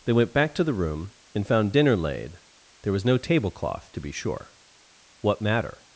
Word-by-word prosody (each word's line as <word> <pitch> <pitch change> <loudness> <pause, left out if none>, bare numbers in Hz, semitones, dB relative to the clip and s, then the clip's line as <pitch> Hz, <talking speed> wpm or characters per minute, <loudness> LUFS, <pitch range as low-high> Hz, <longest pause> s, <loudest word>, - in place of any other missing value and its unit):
They 120 - +3
went 120 0 +4
back 145 +1 +3
to 180 - +3
the 155 -3 0
room, 85 0 -4 0.2
and 100 -1 -3
found 110 -2 +2
dinner 145 -3 +6
laid. 75 -6 -5 0.4
There 100 - -1
was 100 0 -1
no 125 0 +5
tablecloth, 160 +5 -1
to - - -8
be 70 - -9
sure - - -6 0.7
what 105 0 +1
matter? 110 +1 -1
110 Hz, 190 wpm, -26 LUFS, 100-130 Hz, 0.7 s, dinner